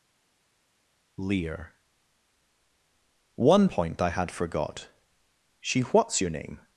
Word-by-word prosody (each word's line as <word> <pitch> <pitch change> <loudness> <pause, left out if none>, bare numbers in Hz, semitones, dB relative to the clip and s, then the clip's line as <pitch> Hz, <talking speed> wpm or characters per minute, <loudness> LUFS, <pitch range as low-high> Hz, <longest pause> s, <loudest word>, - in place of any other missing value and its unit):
Lear. 95 -4 -5 1.6
One 195 -1 +6
Point 85 - -2
I 90 - +2
had 90 0 -3
forgot; 85 -2 -6 0.7
she 130 - 0
what's 205 - +3
your 95 -2 -1
Name 75 -3 -10
90 Hz, 90 wpm, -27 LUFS, 85-125 Hz, 1.6 s, One